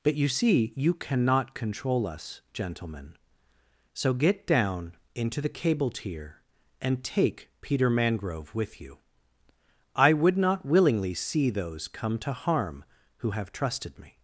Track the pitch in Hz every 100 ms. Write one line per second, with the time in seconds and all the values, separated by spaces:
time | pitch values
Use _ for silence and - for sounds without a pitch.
0 | - 147 139 - 240 156 113 - 147 175
1 | - 127 123 131 127 - 110 104 131 127
2 | 98 78 - - _ - 95 82 85 73
3 | 71 - _ _ _ _ _ _ _ -
4 | 131 127 156 202 - 143 101 90 85 -
5 | _ 123 113 143 143 - 165 151 135 -
6 | 101 80 73 - _ _ _ _ 131 131
7 | - - 135 - - _ - 139 127 120
8 | 117 113 95 80 76 110 107 - 69 67
9 | _ _ _ _ _ _ _ _ _ -
10 | 139 156 170 185 185 190 139 175 170 110
11 | 92 87 - 156 135 101 85 78 - -
12 | 107 110 - 123 - 156 92 69 - _
13 | _ _ 113 101 98 - 131 - - -
14 | 73 _